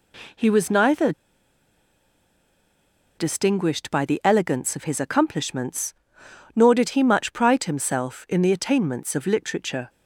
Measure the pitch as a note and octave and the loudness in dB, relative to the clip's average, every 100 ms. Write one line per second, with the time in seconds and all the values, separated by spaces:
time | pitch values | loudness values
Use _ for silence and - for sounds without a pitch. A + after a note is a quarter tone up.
0 | _ - - _ A3 G#3 - G3+ A#3 D4+ | _ -20 -20 _ 2 2 2 2 4 2
1 | C#4+ - _ _ _ _ _ _ _ _ | 0 -2 _ _ _ _ _ _ _ _
2 | _ _ _ _ _ _ _ _ _ _ | _ _ _ _ _ _ _ _ _ _
3 | _ _ D#3+ - G3 G3 F3 D3 - D3 | _ _ -6 0 0 0 0 -2 -4 -2
4 | C#3 D3 F#3+ G#3+ F3+ C3 - C#3+ - C#3 | -2 0 2 2 0 -4 -4 -8 -6 -6
5 | C3+ C4+ D#4 D#3+ - C3 B2+ - - _ | -2 0 0 -2 -6 -6 -8 -8 -10 _
6 | _ _ - - - A3 A#3 A#3+ A3+ C#4 | _ _ -20 -20 -8 4 4 6 2 2
7 | C4 G3+ - - A#3 B3+ - D3 - C3+ | 2 2 0 0 2 2 -2 -4 -2 -4
8 | B2+ - - F3+ F3+ F#3+ - C4+ E3 B2 | -4 -10 -4 0 2 0 0 0 0 -4
9 | - D3 F#3 G#3+ - - - C3+ B2 _ | -6 -6 -2 -2 -2 -8 -8 -8 -10 _